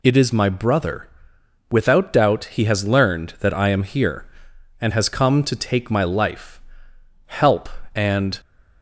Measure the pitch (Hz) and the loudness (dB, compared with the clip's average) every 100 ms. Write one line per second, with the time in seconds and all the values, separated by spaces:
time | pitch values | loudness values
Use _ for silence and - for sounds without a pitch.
0 | 131 131 123 113 101 95 113 151 87 - | 4 2 2 2 0 0 -2 -2 -4 -10
1 | - - - _ _ _ _ 113 123 151 | -16 -20 -20 _ _ _ _ 0 4 2
2 | 190 123 107 107 - - 110 101 101 131 | 4 2 4 0 -4 -2 0 0 2 2
3 | 113 85 82 - 101 82 101 98 95 139 | 2 0 -8 -4 -2 0 0 0 -4 -2
4 | 104 67 - - - - - - 113 107 | -2 -4 -16 -20 -20 -20 -20 -6 -2 -2
5 | 104 - 131 143 143 120 - 127 123 107 | -2 0 2 2 0 -6 -4 -4 -2 -2
6 | 90 98 104 - - - - - - - | -2 -2 -4 -6 -20 -20 -20 -20 -20 -20
7 | - _ _ - 147 98 - - - - | -20 _ _ 0 2 2 -4 -12 -8 -4
8 | 104 101 98 95 _ _ _ _ | -2 0 -4 -8 _ _ _ _